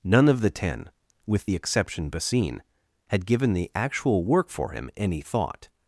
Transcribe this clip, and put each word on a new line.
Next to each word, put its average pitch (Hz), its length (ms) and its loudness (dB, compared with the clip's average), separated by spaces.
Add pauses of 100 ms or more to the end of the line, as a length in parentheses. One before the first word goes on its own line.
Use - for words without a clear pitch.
None 117 240 6
of 131 140 4
the 110 80 2
ten 62 400 -6 (360)
with 104 220 0
the 95 100 0
exception 85 560 -2
Basine 82 500 -2 (480)
had 92 160 0
given 117 280 2
the 87 220 0
actual 110 500 0
work 165 240 2
for 62 240 -6
him - 240 -8
any 90 240 -2
thought. - 480 -6 (200)